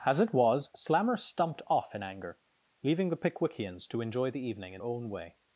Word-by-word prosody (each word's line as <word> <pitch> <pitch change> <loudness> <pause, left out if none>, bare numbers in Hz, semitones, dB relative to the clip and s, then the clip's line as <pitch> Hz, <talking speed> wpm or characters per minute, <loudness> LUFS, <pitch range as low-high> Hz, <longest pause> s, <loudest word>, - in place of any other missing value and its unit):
As 135 +7 +4
it 225 -3 +4
was, 125 +2 +5
Slammer 215 +10 +3
stumped 175 - -1
off - - +2
in 105 - -5
anger, 95 -3 -9 0.4
leaving 170 +7 +3
the 165 - -1
Pickwickians 115 - -2
to 115 - -3
enjoy 125 +3 -1
the 140 - -6
evening 105 -7 -6
in 95 - -13
own 120 -1 -5
way. 85 -4 -9
125 Hz, 195 wpm, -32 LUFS, 105-165 Hz, 0.4 s, was